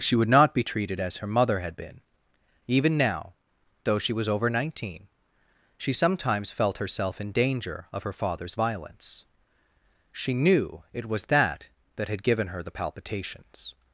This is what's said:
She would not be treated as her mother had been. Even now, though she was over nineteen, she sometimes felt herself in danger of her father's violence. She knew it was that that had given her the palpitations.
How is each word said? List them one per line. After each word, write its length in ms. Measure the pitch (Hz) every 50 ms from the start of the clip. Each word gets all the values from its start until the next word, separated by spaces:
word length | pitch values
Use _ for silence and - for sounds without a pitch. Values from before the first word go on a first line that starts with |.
She 140 | - - 123
would 140 | 113 113 110
not 240 | 127 139 151 143 _
be 100 | 131 117
treated 360 | - - 110 104 92 95 90
as 180 | 92 92 -
her 100 | - -
mother 320 | 101 107 117 123 117 104 95
had 160 | 87 85 82
been. 260 | - - 67 - - _ _ _ _ _ _ _ _ _ _ _ _ _
Even 300 | - 123 135 135 160 160
now, 360 | 151 135 113 90 80 82 90 _ _ _ _ _ _ _ _ _ _ _
though 160 | 110 107 104
she 140 | - - 117
was 140 | 110 110
over 220 | 107 104 104 117 117
nineteen, 580 | 117 117 139 160 - - 117 101 82 - - _ _ _ _ _ _ _ _ _ _ _ _ _ _
she 160 | _ - 139 127
sometimes 580 | - 170 175 190 175 - 127 107 104 101 101
felt 280 | - - 113 101 95 -
herself 420 | 104 95 - - 98 95 - -
in 100 | 104 104
danger 560 | 101 120 123 135 135 123 104 92 80 - 90 _ -
of 100 | 101 -
her 100 | 101 92
father's 420 | - 110 95 85 - 87 87 -
violence. 720 | - 110 117 110 92 78 - - _ - - - - - _ _ _ _ _ _ _ _ _ _ _ _ _ _ _ _ _
She 220 | - - - 139 127
knew 500 | 123 139 180 196 151 98 - - 82 - _ -
it 120 | 120 113
was 180 | 110 110 104 -
that 440 | - 147 147 131 87 73 - - - _ _ _ _ _
that 120 | - 104
had 160 | 104 107 101 -
given 240 | 120 117 110 104
her 160 | 90 92 90 85
the 80 | 85
palpitations. 1000 | _ - 90 78 - - _ - 107 101 92 - - - - _ - - - - - _ _ _